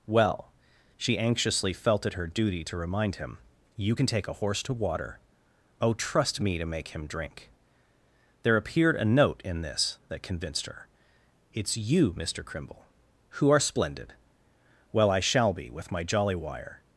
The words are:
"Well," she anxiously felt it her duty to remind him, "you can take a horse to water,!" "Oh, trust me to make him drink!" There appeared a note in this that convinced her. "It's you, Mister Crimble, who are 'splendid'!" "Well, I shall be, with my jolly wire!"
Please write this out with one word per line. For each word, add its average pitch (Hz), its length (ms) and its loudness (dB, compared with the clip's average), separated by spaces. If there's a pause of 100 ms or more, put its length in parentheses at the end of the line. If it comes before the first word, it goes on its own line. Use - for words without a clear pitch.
"Well," 107 440 4 (440)
she 113 220 0
anxiously 113 560 0
felt 107 320 2
it 104 80 -2
her 87 120 -4
duty 90 380 0
to 87 140 -8
remind 92 380 -2
him, 62 220 -10 (380)
"you 104 180 0
can 127 140 2
take 107 220 -2
a - 60 -8
horse 101 300 -2
to 135 100 -4
water,!" 85 440 -4 (640)
"Oh, 117 140 2
trust - 460 -2
me 98 180 0
to 82 80 -4
make 80 220 -6
him 76 200 -10
drink!" - 420 -10 (960)
There 113 120 6
appeared 165 400 2
a - 80 -2
note 110 400 4
in 85 180 -4
this - 360 -4 (100)
that - 140 -10
convinced 85 440 -6
her. - 200 -14 (680)
"It's - 240 -4
you, 117 400 2
Mister 82 280 -8
Crimble, - 420 -12 (440)
who 143 200 2
are 147 100 6
'splendid'!" 71 540 -4 (800)
"Well, 107 180 6
I 95 100 2
shall 113 320 4
be, 80 160 -8
with 71 240 -10
my 87 120 -4
jolly 101 320 0
wire!" 71 460 -10 (140)